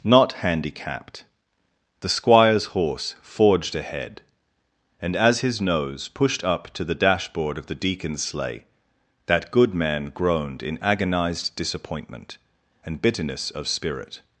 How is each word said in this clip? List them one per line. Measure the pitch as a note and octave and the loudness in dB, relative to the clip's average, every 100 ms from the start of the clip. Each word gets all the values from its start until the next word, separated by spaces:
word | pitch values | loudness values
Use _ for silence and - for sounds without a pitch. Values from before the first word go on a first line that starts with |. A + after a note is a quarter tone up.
Not | A2 B2+ C3 | 8 6 6
handicapped, | - F#2 E2 D2+ - - C2 - - _ _ _ _ _ _ _ _ | 0 -2 -2 -4 -8 -10 -10 -12 -20 _ _ _ _ _ _ _ _
the | F#2 | -6
squire's | - - A2+ A2+ G#2+ - | -2 6 8 8 4 0
horse | F#2+ D#2+ B1+ - - | 0 0 -2 -10 -14
forged | - - G#2+ F#2 - | -18 4 6 6 0
ahead, | D#2 D2 D2 B1+ - _ _ _ _ _ _ _ _ | -8 -8 -10 -10 -16 _ _ _ _ _ _ _ _
and | F2 | -6
as | F2 A#2 A#2+ | 2 2 4
his | C3 A2 | -2 -2
nose | F#2 E2 C#2 C#2 - | 0 0 -2 -8 -14
pushed | - C3+ - | -2 -2 0
up | F#2 E2+ - | -2 -2 -4
to | - | -8
the | E2 | -6
dashboard | D#2+ F#2+ F2+ - E2+ D2+ D2 | 2 2 2 -2 -4 -4 -6
of | - | -10
the | |
deacon's | D2+ F#2+ F#2 D#2+ D2 | -4 -4 -2 -6 -6
sleigh, | - D2+ C2 A#1 _ _ _ _ _ _ - | -8 -6 -6 -8 _ _ _ _ _ _ 0
that | E2+ - | 0 2
good | B2 A#2+ | 4 4
man | F2+ D#2+ D2+ C#2+ | 2 -2 -2 -6
groaned | - F2 E2 C#2+ C2 | -2 0 0 -2 -8
in | B1+ D#2+ | -8 -4
agonized | G2+ G#2 F#2 F2+ F2 E2+ - | -2 0 0 0 -2 -4 -8
disappointment | - E2 D#2+ - D#2 - A#1+ - - _ _ _ _ | -8 -8 -8 -8 -10 -10 -18 -18 -20 _ _ _ _
and | - D#2 | -10 -2
bitterness | A#2 A2 D#2 C2 - | -2 0 -6 -6 -10
of | D2+ C#2+ | -8 -8
spirit. | - E2 C2+ - - _ _ | -6 -6 -8 -12 -18 _ _